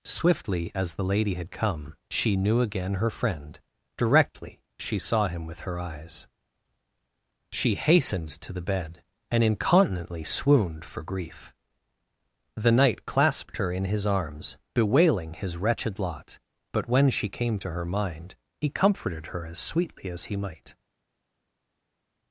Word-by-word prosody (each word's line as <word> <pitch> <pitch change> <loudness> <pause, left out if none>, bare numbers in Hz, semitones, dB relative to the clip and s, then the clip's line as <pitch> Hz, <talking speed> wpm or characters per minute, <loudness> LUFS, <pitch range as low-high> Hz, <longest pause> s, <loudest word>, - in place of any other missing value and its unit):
Swiftly 100 - +2
as 95 -3 -1
the 100 - -3
lady 100 +1 0
had 90 0 -8
come 80 -8 -3 0.2
she 105 - +2
knew 105 +5 +2
again 100 -5 -2
her 110 +4 0
friend, 80 -12 -4 0.4
directly - - +2 0.2
she - - -2
saw 110 -2 +4
him 85 -2 -7
with 80 +1 -11
her 90 +1 -6
eyes. 80 -1 -5 1.3
She - - +1
hastened 105 - +4
to 80 +5 -7
the 90 -2 -7
bed, 90 -3 -4 0.3
and 115 -1 +3
incontinently 100 - +2
swooned 95 - +3
for - - -10
grief. 95 0 -8 1.0
The 115 +2 +3
knight 125 -2 +4
clasped - - +2
her 90 - -1
in 95 +2 -3
his 105 +1 -1
arms, 80 -7 -2 0.2
bewailing 110 - +3
his 90 -2 -5
wretched 110 +1 -1
lot, 90 -6 -6 0.3
but - - -2
when 135 +2 +5
she 105 - 0
came 115 +1 -2
to 95 -2 -6
her 85 +1 -5
mind, 90 -2 -5 0.3
he 150 - 0
comforted 135 - 0
her 85 -2 -7
as 85 +1 -3
sweetly 165 - -1
as 85 0 +3
he 100 - -5
might. 95 -6 -9
95 Hz, 145 wpm, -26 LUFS, 85-110 Hz, 1.3 s, when